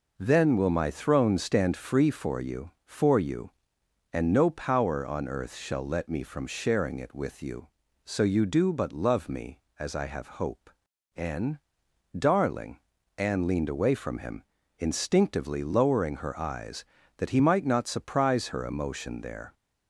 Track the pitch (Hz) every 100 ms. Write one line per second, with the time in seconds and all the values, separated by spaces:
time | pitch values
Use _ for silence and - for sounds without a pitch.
0 | _ _ 98 156 160 110 95 85 76 -
1 | - 147 113 92 - 110 92 82 - 131
2 | 151 - - 64 64 62 80 _ _ -
3 | 147 127 73 60 - _ _ _ _ _
4 | _ 85 85 107 165 156 - 127 104 71
5 | 67 73 67 67 62 - - 67 67 85
6 | - 78 65 - 65 - 120 113 73 67
7 | 62 69 67 - 69 60 - _ _ _
8 | - - 104 101 104 156 185 151 87 71
9 | 104 120 - 65 58 73 _ _ 73 76
10 | 69 71 62 - 82 - - _ _ _
11 | _ - 85 76 123 151 _ _ _ _
12 | _ 90 143 196 139 57 55 - _ _
13 | _ - 101 98 87 90 76 71 113 135
14 | - 60 60 50 _ _ _ _ 82 -
15 | - 185 202 90 69 71 73 101 139 127
16 | 80 73 73 67 80 64 55 - - _
17 | _ - - 131 147 190 143 120 - -
18 | - 139 135 127 - 67 64 69 71 65
19 | 64 60 58 55 58 _ _ _